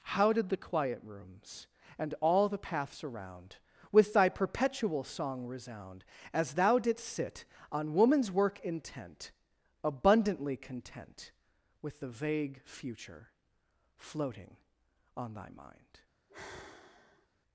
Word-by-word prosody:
How 205 +3 +4
did 225 -4 0
the 190 - 0
quiet 145 -10 -2
rooms, 100 -2 -16 0.3
And 155 -1 -4
all 185 +6 +5
the 200 - -4
paths 145 -7 -6
around, 95 - -12 0.3
With 210 0 +7
thy 195 -4 +7
perpetual 215 - -1
song 130 -1 -6
resound, 110 -7 -12 0.3
As 165 0 -1
thou 200 +7 +5
didst 230 -1 -1
sit, 225 - -6 0.3
on 150 +1 -3
woman's 230 - +5
work 200 +1 +1
intent, 165 -5 -9 0.5
Abundantly 155 - +3
content 130 -2 -14 0.5
With 150 -2 -10
the 135 - -8
vague 145 +1 -4
future, 120 -5 -13 0.7
floating 130 - -8 0.6
on 120 -3 -8
thy 105 -4 -14
mind! - - -22
150 Hz, 115 wpm, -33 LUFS, 125-200 Hz, 0.7 s, With